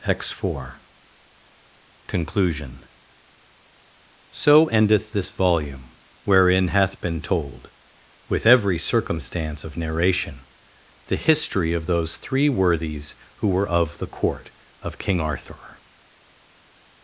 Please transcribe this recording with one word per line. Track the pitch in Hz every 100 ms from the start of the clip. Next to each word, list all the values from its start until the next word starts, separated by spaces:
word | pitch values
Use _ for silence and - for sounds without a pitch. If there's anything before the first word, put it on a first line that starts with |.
| -
x | 92 -
four | - 98 76 65 - _ _ _ _ _ _ _ _ _ _ _ _ -
CONCLUSION | 92 80 101 90 76 69 65 - _ _ _ _ _ _ _ _ _ _ _ _ _ _
So | - - 151 160
endeth | 110 107 104 -
this | 104 90
volume | - 92 85 73 67 65 - _ _
wherein | - 95 92 92 90
hath | 98 95 -
been | 90 85
told, | - 90 71 67 - _ _ _ _ _ _
with | 85 110
every | 123 101 87
circumstance | - 117 - 80 - 85 80 76
of | 78 82
narration, | 80 80 90 90 - 67 - _ _ _ _ _ -
the | 92
history | - 156 - 101 82
of | 85 82
those | 85 82
Three | - - 135 147
Worthies | 110 92 82 80 76 73 - - _
who | 104
were | 92 98
of | 87 80 -
the | 92
Court | - 92 69 - _ _ _
of | 85 -
King | - 92
Arthur. | 78 73 - - - - _ _ _ _ _ _ _ _ _ _ _ _